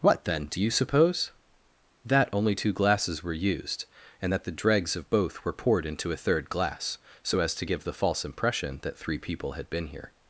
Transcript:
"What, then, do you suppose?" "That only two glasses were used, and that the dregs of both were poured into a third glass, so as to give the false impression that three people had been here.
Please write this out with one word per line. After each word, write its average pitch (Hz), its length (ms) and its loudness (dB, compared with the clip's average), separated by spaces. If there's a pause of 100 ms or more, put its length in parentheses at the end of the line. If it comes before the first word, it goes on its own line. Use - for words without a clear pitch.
"What, - 240 4
then, 78 220 -2
do 87 120 -6
you 107 120 2
suppose?" 156 600 2 (720)
"That 131 300 4
only 104 220 2
two 104 180 0
glasses 98 500 2
were 85 100 -2
used, 87 520 -2 (360)
and 95 120 0
that 95 140 0
the 92 60 -4
dregs 95 440 2
of 82 140 -10
both 98 360 0
were 85 80 -2
poured 95 320 2
into 78 260 -4
a 78 60 -2
third 80 320 0
glass, - 480 -2 (240)
so - 180 0
as 82 160 0
to - 100 -4
give 85 220 -2
the 85 80 -4
false 85 320 0
impression 78 580 -4
that - 160 -6
three 78 200 -4
people 73 340 -6
had 73 180 -8
been 82 180 -4
here. - 240 -12 (180)